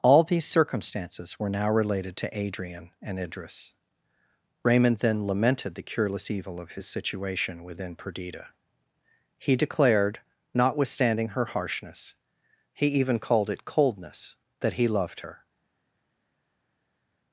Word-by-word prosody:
All 140 +6 +10
these 170 -1 +1
circumstances 105 - +1
were 105 -1 -2
now 100 +1 0
related 100 -4 0
to - - -4
Adrian 90 -4 -6
and 95 -3 -6
Idris. 90 -3 -6 0.9
Raymond 120 -1 +6
then 110 -2 +1
lamented 100 -1 +1
the - - -9
cureless 100 -3 -1
evil 95 -3 -6
of 85 - -12
his - - -3
situation 95 -3 -2
within 90 0 -9
Perdita. 90 -1 -9 0.9
He 135 - +3
declared, 120 -8 +3 0.4
notwithstanding 125 -3 +3
her 100 - -1
harshness, - - -4 0.6
he 145 - +2
even 135 -4 +2
called 110 -2 +2
it - - -5
coldness, 120 - 0 0.2
that - - +1
he 120 -1 +3
loved 100 -6 -2
her. - - -13
105 Hz, 120 wpm, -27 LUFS, 95-125 Hz, 0.9 s, All